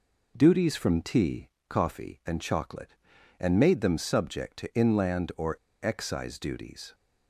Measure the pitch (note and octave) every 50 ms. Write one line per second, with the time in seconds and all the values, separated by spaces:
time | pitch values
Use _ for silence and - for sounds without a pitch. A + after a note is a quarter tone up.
0 | _ _ _ _ _ _ _ - C3+ E3 F3+ F#3 F3+ D#3 - - - G2+ E2+ E2+
1 | - - - C3+ F#2 D2 B1 A#1+ - _ _ _ _ _ - A2+ F2 E2 - -
2 | - G1+ G1+ _ _ - E2+ D#2+ - - G2 E2 C#2+ _ - - - _ _ _
3 | _ _ _ _ _ _ _ _ F#2 F2+ F2+ G2 C3+ F3+ F#3+ A2+ G2 F#2+ E2 D#2
4 | - - - A#2 E2+ D2 - - B1 - _ - - - _ A#2 A#2 A#2 A2 G#2
5 | F#2+ F2+ F2+ F2+ F2+ - - - D#2+ D#2+ D#2 _ _ _ _ _ - G#2+ A2+ -
6 | - - - C2+ B1+ B1 B1 - - D2+ B1+ A#1 A1 - - - - - _ _
7 | _ _ _ _ _